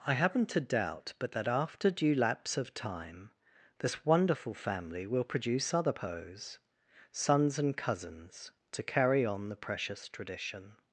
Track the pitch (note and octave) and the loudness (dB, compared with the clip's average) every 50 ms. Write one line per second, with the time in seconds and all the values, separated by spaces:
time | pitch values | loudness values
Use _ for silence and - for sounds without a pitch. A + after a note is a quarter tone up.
0 | - - C3+ B2 D#3+ F#3+ - B3+ A3+ - - E3+ C3+ - C3 A2+ G2 E2 D#2+ C#2+ | 2 2 2 4 2 2 4 2 0 2 2 -2 0 2 2 2 2 0 -2 -6
1 | - - - _ - - - A2+ G#2+ A#2+ A#2+ C3+ D#3 D#3+ - _ - G3 F3+ - | -10 -12 -6 _ -6 -4 -2 -2 -2 0 2 2 0 -2 -4 _ 0 0 2 4
2 | D#3 D3+ D3 C3 A#2+ A2+ B2+ - _ - - C#3+ B2+ - _ - - G#2+ F#2 E2+ | 2 4 6 6 4 4 2 0 _ -4 -2 -2 -4 -4 _ -8 -6 -6 -6 -6
3 | E2 E2 E2 F#2 G2 A2 _ _ _ _ _ - - - _ _ - C3 - - | -8 -10 -12 -14 -16 -18 _ _ _ _ _ -20 -20 -20 _ _ -2 -2 -2 -2
4 | _ D3+ D#3+ E3+ F#3 F#3 D3+ - - B2 G2+ - - - G2+ F#2 F2 E2 E2 F2+ | _ 4 6 6 6 4 2 0 -2 -8 -8 -4 -2 -2 -2 -2 -4 -6 -6 -6
5 | F#2+ G2+ B2 B2+ A#2+ - - B2 - A#2 A#2+ C3+ C3+ - - E3+ E3 D3+ B2 - | -4 0 0 0 0 0 -2 -2 0 2 0 0 0 0 0 2 2 2 -2 -2
6 | - F#2+ F2 E2+ E2+ F2 F#2 G#2+ - - - - _ _ _ _ _ _ _ - | -6 -6 -6 -6 -8 -12 -14 -14 -14 -16 -16 -18 _ _ _ _ _ _ _ -20
7 | - _ - - - - C#3+ C#3+ D3 D3 C#3 D3+ C#3+ C#3+ C3+ - - - A2 F2+ | -20 _ -8 -2 4 4 6 6 6 4 2 0 0 0 0 0 -2 -2 -2 -2
8 | F#2 E2 D#2+ D#2+ E2+ F2+ - - - - _ _ _ _ - - - - - C#3+ | -4 -12 -12 -14 -18 -18 -18 -18 -18 -18 _ _ _ _ -8 -8 -6 0 2 4
9 | C3 B2+ C3+ C#3 B2 A2 G2+ G2 G2+ G#2 G#2+ - - - G#2 F#2 - - G2+ - | 4 4 4 4 2 2 0 -2 -4 -6 -8 -8 -6 -6 -4 -4 -4 -8 -8 -10
10 | - - - - G2+ F#2 F#2 F2+ - - - G2 F#2+ G#2 A2 _ _ _ | -12 -14 -12 -12 -10 -10 -10 -8 -8 -10 -10 -10 -14 -18 -20 _ _ _